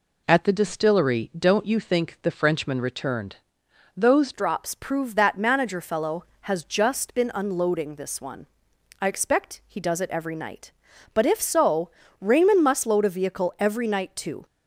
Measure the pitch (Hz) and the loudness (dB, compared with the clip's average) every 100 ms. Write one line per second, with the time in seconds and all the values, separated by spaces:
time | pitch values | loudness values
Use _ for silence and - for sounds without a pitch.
0 | _ _ - 170 - 196 202 - 214 202 | _ _ 2 2 4 0 -2 2 4 4
1 | 135 120 113 165 180 202 196 220 - 175 | 2 0 -4 0 2 2 2 -2 0 -2
2 | 165 - 170 - 151 156 - 131 123 - | -2 -4 -6 0 0 0 -2 -4 -4 -4
3 | 143 120 98 - _ _ _ _ _ - | -4 -4 -6 -14 _ _ _ _ _ 0
4 | 233 285 285 - 190 160 - - - 277 | 4 4 2 -2 -2 -2 -6 -14 -6 -6
5 | 262 202 202 180 220 269 240 180 - 160 | -2 2 2 2 0 0 -2 -6 -6 -4
6 | 156 165 - _ - 185 - - 220 269 | -4 -6 -10 _ -6 -6 -4 0 0 0
7 | - - 240 202 202 175 175 170 151 147 | -4 -2 -2 -4 -4 0 0 0 -4 -10
8 | 131 - 131 95 139 _ _ _ _ - | -12 -10 -12 -14 -20 _ _ _ _ -6
9 | 196 196 - 359 - - _ 208 175 170 | -4 -4 0 -2 -2 -20 _ -6 -4 -2
10 | 180 165 160 160 120 - - _ _ - | -4 -4 -6 -8 -10 -12 -20 _ _ -20
11 | - - 247 440 - 339 254 160 175 _ | -4 0 2 0 0 2 2 0 -4 _
12 | _ _ 196 277 370 403 285 277 226 208 | _ _ 2 4 6 6 4 2 0 2
13 | 208 180 185 - 175 - 208 214 233 202 | 0 -2 -4 -2 -4 0 -2 0 -2 -2
14 | 190 - 180 127 - _ | -4 -10 -10 -10 -14 _